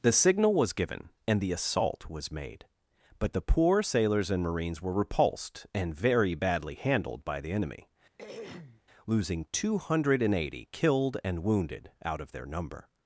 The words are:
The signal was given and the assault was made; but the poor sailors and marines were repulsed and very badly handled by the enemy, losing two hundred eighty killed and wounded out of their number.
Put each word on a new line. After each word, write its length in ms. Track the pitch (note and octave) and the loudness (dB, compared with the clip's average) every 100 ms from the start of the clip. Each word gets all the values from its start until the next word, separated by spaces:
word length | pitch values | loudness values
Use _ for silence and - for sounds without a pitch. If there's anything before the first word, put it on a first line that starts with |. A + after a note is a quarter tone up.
The 80 | A#2+ | 4
signal 440 | - F3+ F#3+ G#3+ | 4 4 6 4
was 180 | F#3+ A2 | 4 2
given 360 | - F2 - - _ - | 0 -4 -4 -12 _ 2
and 120 | G#2+ | 2
the 120 | F#2 | 2
assault 580 | E2+ - - A2+ - D#2+ | -2 0 2 0 -2 -10
was 220 | D#2 - | -10 -8
made; 340 | D#2 C2+ - - _ _ _ _ - | -8 -10 -14 -20 _ _ _ _ -4
but 160 | G#2+ | -2
the 80 | F#2 | -2
poor 400 | - - E3 G3 | 4 6 6 4
sailors 500 | G#3 B2 A2 G#2 F#2+ | 2 2 4 2 2
and 140 | F#2 | 0
marines 360 | E2+ E2+ E2+ E2 | 0 -2 -4 -4
were 140 | F#2 | -2
repulsed 720 | F#2 G2+ - C3 - - - - | -2 0 2 2 0 -14 -16 -8
and 220 | G2+ F2 D#2 | -4 -4 -2
very 400 | A#2 B2 G2 D#2 | 0 2 2 0
badly 400 | F#2 E2+ D#2 - | 0 -2 -4 -6
handled 480 | C3 B2+ C#2+ A#1+ | 0 0 -2 -8
by 160 | - D2 | -6 -6
the 120 | D2+ | -4
enemy, 380 | G#2 D#2+ G1+ - _ _ _ - A3+ G3+ F3 C#3+ A2+ _ - - | -4 -4 -8 -18 _ _ _ -16 -14 -14 -14 -18 -20 _ -18 -2
losing 400 | A2 F#2+ E2 D#2 | -2 0 -4 -4
two 280 | - G#3+ G#3 | -4 -2 -4
hundred 420 | - D#3+ C#3 C3+ A2 | -2 0 2 2 2
eighty 340 | F#2+ D2 B1+ - | 0 -2 -8 -14
killed 440 | - E3 C3+ C3+ - | 0 2 2 0 -2
and 180 | F#2+ E2+ | -4 -2
wounded 500 | F#2+ G#2 D#2+ - B1 _ | 0 0 0 -8 -14 _
out 160 | E2 D#2 | -6 -6
of 100 | C#2 | -8
their 140 | B1 | -10
number. 440 | C2 D#2+ D#2 C#2+ - _ | -8 -8 -8 -10 -16 _